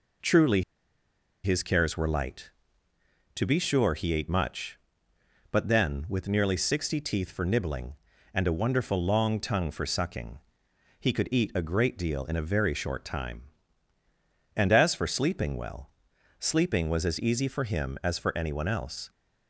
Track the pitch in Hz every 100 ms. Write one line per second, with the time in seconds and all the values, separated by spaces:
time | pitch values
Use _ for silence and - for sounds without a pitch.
0 | _ _ - 135 151 101 87 _ _ _
1 | _ _ _ _ 98 90 - 90 80 -
2 | 80 76 65 - - _ _ _ _ _
3 | _ _ _ - 98 160 - 139 107 76
4 | 82 80 78 90 69 - - - _ _
5 | _ _ _ _ _ 107 101 110 82 71
6 | 80 95 98 104 98 92 - 151 - 151
7 | - 101 92 - 87 113 87 67 64 71
8 | _ _ _ 95 87 82 113 127 - 95
9 | 87 107 110 110 - 101 82 - 71 -
10 | 87 - 57 57 _ _ _ _ _ _
11 | 123 117 101 127 107 92 80 95 117 -
12 | 85 71 67 82 78 101 101 71 - 67
13 | - 76 62 57 64 _ _ _ _ _
14 | _ _ _ _ _ - 98 113 170 -
15 | 85 - 143 - 76 64 57 50 - _
16 | _ _ _ _ - 135 180 95 80 82
17 | 85 - 113 117 135 - 117 82 67 67
18 | 87 87 - 85 82 73 80 110 62 -
19 | - _ _ _